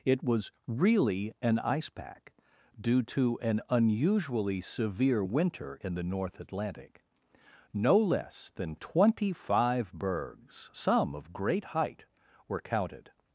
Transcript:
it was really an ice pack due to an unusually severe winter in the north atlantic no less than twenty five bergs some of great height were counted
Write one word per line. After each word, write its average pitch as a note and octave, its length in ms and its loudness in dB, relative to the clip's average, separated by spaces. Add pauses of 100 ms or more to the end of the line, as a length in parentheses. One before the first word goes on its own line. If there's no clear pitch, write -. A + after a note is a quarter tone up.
it C3 180 4
was A#2 280 2 (160)
really A#2 720 2
an A2+ 180 2
ice C#3 300 -2
pack - 440 -14 (460)
due A#2+ 240 2
to A#2+ 380 0
an G#2+ 280 0
unusually A#2 920 2
severe A2 640 0
winter G2 600 -2
in F#2 140 -4
the F2 80 -2
north F#2 360 -4
atlantic F#2+ 640 -8 (720)
no B2 240 4
less F3+ 560 -2
than E2 220 -6
twenty F#3+ 580 2
five A#2+ 580 0
bergs D#2+ 800 -6
some F#3 440 0
of D2+ 180 -12
great G#2+ 320 -2
height - 400 -4 (420)
were F#2+ 140 -4
counted F#2 520 -4 (220)